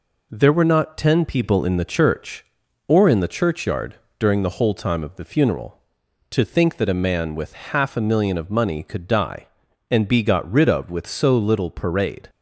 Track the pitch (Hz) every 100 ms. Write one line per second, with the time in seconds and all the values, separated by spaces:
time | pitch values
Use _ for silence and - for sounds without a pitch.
0 | _ _ _ 104 139 160 165 160 - -
1 | 156 165 165 131 110 95 76 90 82 -
2 | 147 - - - _ _ _ _ - 170
3 | 202 107 87 - 170 165 101 67 57 -
4 | _ _ 107 101 95 - 113 98 98 85
5 | 78 - 85 151 131 71 57 _ _ _
6 | _ _ _ - 110 - 170 - 98 90
7 | 95 87 82 78 76 - - 147 135 -
8 | 107 110 101 90 82 110 110 78 - 101
9 | 90 110 87 - - _ _ _ _ 117
10 | 101 120 107 90 80 117 147 76 76 87
11 | - - 139 123 104 107 87 - 90 92
12 | 90 - - _